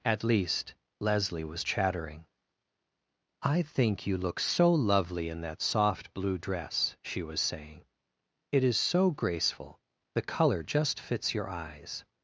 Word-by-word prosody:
At 110 -2 +1
least, 110 -7 +1 0.2
Leslie 100 -6 0
was 80 +1 -5
chattering. 85 -5 -1 1.2
"I 150 +6 +2
think 125 - 0
you 95 -1 +1
look 90 -1 -3
so 175 0 +5
lovely 100 - +2
in 80 0 -7
that 80 -1 -8
soft 105 -2 +1
blue 95 -1 -2
dress!" 90 -3 -1
she - - -5
was - - -2
saying. 75 0 -4 0.7
"It 140 -2 +4
is 125 -4 +4
so 180 +8 +4
graceful, 85 - -2 0.3
the - - +1
color 80 - +1
just 150 - +1
fits - - -2
your - - -3
eyes." 80 -5 -8
95 Hz, 140 wpm, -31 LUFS, 85-115 Hz, 1.2 s, so